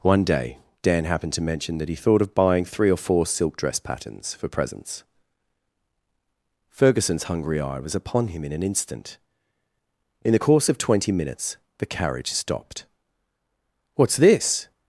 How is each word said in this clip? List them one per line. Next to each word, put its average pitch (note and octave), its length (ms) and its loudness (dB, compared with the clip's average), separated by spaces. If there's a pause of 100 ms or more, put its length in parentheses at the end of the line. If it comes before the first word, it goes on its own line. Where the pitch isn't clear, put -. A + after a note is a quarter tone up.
One G2 220 6
day C2+ 340 -2 (240)
Dan E2+ 240 0
happened E2 280 -2
to E2+ 80 -4
mention D#2+ 360 -6
that D#2 100 -6
he E2 80 -6
thought G#2+ 280 4
of G2 100 -4
buying F2+ 320 4
three G#2 240 0
or F2+ 80 2
four E2+ 300 0
silk - 280 -2
dress - 240 -4
patterns - 540 -10
for - 160 -10
presents. - 540 -6 (1700)
Ferguson's G#2+ 540 2
hungry D#2 360 -2
eye C#2 180 -6
was D2+ 140 -8
upon A#2 360 -2
him E2 140 -8
in C#2+ 80 -8
an D#2+ 120 -4
instant. - 560 -6 (1040)
In A2+ 80 2
the A2+ 80 6
course D3+ 320 4
of D3 80 0
twenty G#2 340 0
minutes D#2 460 -4 (220)
the - 60 -4
carriage C2 460 -6
stopped. - 540 -8 (1080)
"What's C3 200 4
this?" - 540 4 (180)